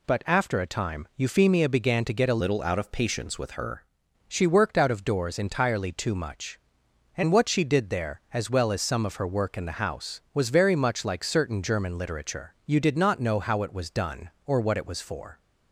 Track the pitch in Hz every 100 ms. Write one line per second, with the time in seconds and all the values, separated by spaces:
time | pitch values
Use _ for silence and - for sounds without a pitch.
0 | - 123 - 180 - 101 87 - 90 78
1 | - - 131 - 196 180 151 127 123 117
2 | 117 110 127 113 92 104 85 90 104 -
3 | 117 - - - 71 - 120 - _ _
4 | _ _ _ - 180 185 214 - 139 110
5 | 98 98 87 98 101 - 127 110 95 -
6 | 123 98 78 65 - - _ _ _ _
7 | _ - 160 208 240 - 139 139 101 95
8 | 80 73 _ 120 107 127 113 98 - 123
9 | 104 - 92 98 98 - 85 85 101 -
10 | - - _ 143 117 151 196 170 127 -
11 | 107 90 - 165 135 104 90 107 92 87
12 | 85 78 - 69 - _ - 147 151 143
13 | 196 185 117 107 107 104 101 95 82 -
14 | 85 - 87 _ - 131 107 98 87 87
15 | - 73 - - _ _ _